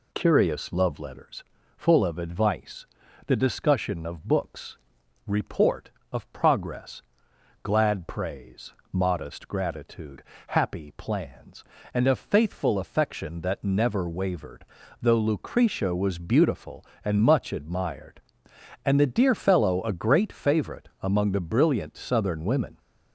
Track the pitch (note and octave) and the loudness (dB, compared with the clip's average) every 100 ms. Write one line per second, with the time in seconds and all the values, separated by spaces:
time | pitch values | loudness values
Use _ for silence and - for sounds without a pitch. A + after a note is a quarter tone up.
0 | _ - E3+ D3 F#2 D2+ - F2 F#2 D2+ | _ 0 4 4 4 0 -4 0 0 0
1 | C#2+ C2 - - - _ _ _ - D#3+ | -12 -14 -18 -20 -20 _ _ _ 4 4
2 | F#2 E2 E2+ F2 G#2+ F2 - - - _ | 4 -2 -6 0 0 0 -8 -18 -20 _
3 | _ - - A#2+ B2+ - D3+ C3+ - F2 | _ -20 -2 0 0 0 0 0 0 -4
4 | E2 E2+ F#2 D3+ - - - - _ _ | -6 -8 0 -2 -2 -16 -18 -20 _ _
5 | _ _ - G#2 - - D3 C2 - _ | _ _ -4 -4 -4 0 0 0 -12 _
6 | _ A#2+ - - E3 B2+ F2 C#2+ - - | _ -8 -8 0 2 2 -4 -10 -14 -20
7 | _ _ _ _ _ _ - G#2+ G#2+ G#2 | _ _ _ _ _ _ 0 2 2 0
8 | E2+ - F2 C#2 B1 - - _ _ F#2 | -6 -6 -6 -8 -16 -20 -20 _ _ 0
9 | F2+ F2+ D2 - - F#2+ F2+ D#2 D2 - | 0 0 -4 -12 -8 -4 -2 -4 -12 -14
10 | D2+ C#2 - - - D#3+ C3 F2 D2 - | -12 -14 -20 -20 -4 -2 -2 -6 -12 -12
11 | - G#2 D2 - - - - - - B2 | -6 -4 -6 -14 -20 -20 -20 -20 -6 0
12 | B2 B2+ - G#3 A3+ - C3 G2+ F#2+ - | 2 0 2 2 2 0 0 0 0 -2
13 | D#3 - D#2 E2+ F2 G2+ G2+ F#2+ A#2 G2 | -2 -4 -8 -4 -4 -2 0 2 2 0
14 | F2 E2+ F#2+ F2 C2 A#1+ - - - - | -4 -2 -4 -4 -10 -18 -20 -20 -20 -2
15 | A#2 A#2 G#2+ G#2+ - - A#3+ - F#2+ F2+ | 2 4 2 -2 -2 2 2 2 -2 0
16 | G2 E2+ F2 B2+ D3+ F2 - C#2 _ - | -2 -2 2 4 4 0 -10 -14 _ -8
17 | G#2 G#2 A#2+ D#3 - F2+ D2+ F2+ F2 C#2 | -2 2 4 4 2 -8 -4 -4 -4 -6
18 | D2+ - _ _ _ - - - - C#3 | -14 -20 _ _ _ -20 -20 -6 0 2
19 | C#3+ E3 C4+ A#3+ - F3 G2+ F2+ A2 F2 | 2 4 2 2 2 4 4 0 -2 -2
20 | A2 D3+ A3 - C#3+ D#3+ G2 C2+ - _ | 2 2 2 -2 0 0 -2 -10 -16 _
21 | F#2+ G2+ G#2 F#2+ E2+ A2 D#3+ A#2+ D2+ - | 0 2 2 0 0 2 4 2 -4 -12
22 | - A#2+ G2 E2 E2 C3+ E2+ - _ _ | -2 0 0 -2 -2 -2 -2 -10 _ _
23 | _ | _